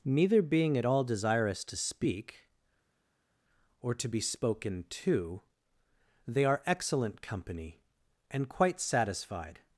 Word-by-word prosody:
Neither 175 +10 +5
being 160 -4 +3
at 120 - 0
all 135 +2 +4
desirous 110 -3 0
to - - -9
speak, - - -3 1.3
or 120 -1 -2
to 120 +2 -3
be 115 -1 -2
spoken 110 -4 -2
to, 90 +3 -1 0.8
they 140 +4 +2
are 140 +1 +3
excellent 150 - 0
company, 85 -5 -10 0.5
and 135 -1 -3
quite 185 +5 +2
satisfied. 115 - -2
120 Hz, 115 wpm, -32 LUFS, 105-145 Hz, 1.3 s, Neither